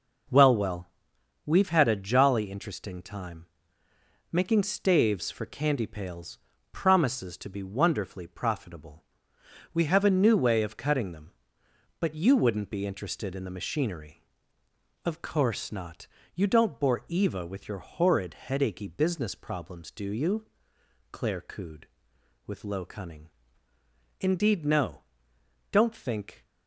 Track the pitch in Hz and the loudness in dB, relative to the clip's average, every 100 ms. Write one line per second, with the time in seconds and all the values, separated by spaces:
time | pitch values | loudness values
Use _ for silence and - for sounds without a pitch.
0 | _ _ _ 131 135 113 98 87 - _ | _ _ _ 6 8 6 0 -2 -10 _
1 | _ _ _ _ - 170 196 165 127 104 | _ _ _ _ 2 2 4 4 4 2
2 | 98 127 139 120 101 98 - - - 90 | 2 4 6 4 -2 -6 -8 -10 -10 -10
3 | - 101 90 82 82 _ _ _ _ _ | -10 -10 -10 -12 -18 _ _ _ _ _
4 | _ _ _ 165 185 220 190 - - 175 | _ _ _ -2 2 2 0 -2 2 4
5 | 113 98 - - 113 - 151 139 107 107 | 4 0 -6 -8 -10 -4 -2 -2 -4 -4
6 | 95 85 85 - _ _ _ - 190 185 | -8 -8 -14 -18 _ _ _ -2 2 4
7 | 131 - 90 - 101 98 95 107 170 123 | 2 -2 -10 -10 -10 -8 -6 0 0 0
8 | 95 98 87 - 117 107 - 85 76 71 | -4 -8 -14 -4 -2 -2 -8 -14 -16 -20
9 | _ _ _ _ - - - 165 151 190 | _ _ _ _ -20 -20 -6 -2 2 4
10 | 202 185 208 214 127 113 107 - 139 147 | 4 4 6 6 4 2 0 -4 -2 -2
11 | 98 80 76 _ _ _ _ _ _ _ | -2 -8 -16 _ _ _ _ _ _ _
12 | 165 151 190 269 127 107 101 104 101 98 | -4 0 4 6 4 2 -4 -4 -4 -6
13 | 98 - 101 92 92 92 - 156 123 82 | -10 -6 -6 -6 -8 -8 -6 -2 -2 -4
14 | 76 - _ _ _ _ _ _ _ _ | -12 -20 _ _ _ _ _ _ _ _
15 | - 156 - 156 127 107 - 101 85 - | -6 -6 -4 0 0 0 -8 -8 -10 -14
16 | - _ _ - 196 233 226 135 139 120 | -20 _ _ -4 2 2 2 0 0 0
17 | - 170 196 98 87 98 - 98 - - | -2 0 0 -2 -6 -8 -8 -10 -10 0
18 | 180 131 92 - - 139 127 - 95 - | 2 2 -2 -12 -6 -2 -2 -2 -10 -2
19 | 165 165 113 - - 92 82 87 82 - | -2 0 -6 -8 -8 -8 -8 -12 -14 -8
20 | 98 107 160 214 - _ _ _ _ _ | -6 -2 -2 -4 -6 _ _ _ _ _
21 | _ - 117 92 - - 85 78 - _ | _ -6 -4 -4 -8 -10 -10 -12 -20 _
22 | _ _ _ _ - 101 104 98 87 - | _ _ _ _ -12 -8 -4 -4 -4 -10
23 | 87 76 78 _ _ _ _ _ _ _ | -10 -12 -18 _ _ _ _ _ _ _
24 | _ _ 185 185 208 196 147 151 104 69 | _ _ 0 2 2 2 2 2 0 -6
25 | _ _ _ _ _ _ _ 202 233 - | _ _ _ _ _ _ _ 2 2 -2
26 | - 110 101 - _ _ | -4 -4 -6 -16 _ _